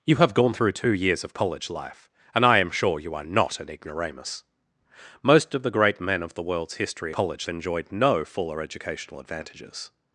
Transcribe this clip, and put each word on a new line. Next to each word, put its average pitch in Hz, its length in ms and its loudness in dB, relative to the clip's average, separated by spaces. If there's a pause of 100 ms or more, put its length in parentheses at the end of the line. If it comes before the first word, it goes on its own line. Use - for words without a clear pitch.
You 156 120 4
have 143 180 4
gone 120 200 4
through 110 180 2
two 117 220 0
years 90 300 0
of - 120 -14
college 90 340 -4
life, - 400 -12 (240)
and 117 100 4
I 120 140 8
am 90 140 2
sure 85 280 0
you 80 140 -8
are 76 100 -8
not 90 360 0
an 76 100 -10
ignoramus. 78 720 -10 (800)
Most 143 320 6
of 131 80 -2
the 127 80 -2
great 104 320 4
men 92 220 0
of 85 100 -10
the - 80 -8
world's 85 340 -4
history 87 380 -6
college 82 360 -2
enjoyed 85 440 -4
no 101 320 2
fuller 80 360 -6
educational 76 600 -10
advantages. 67 720 -14 (220)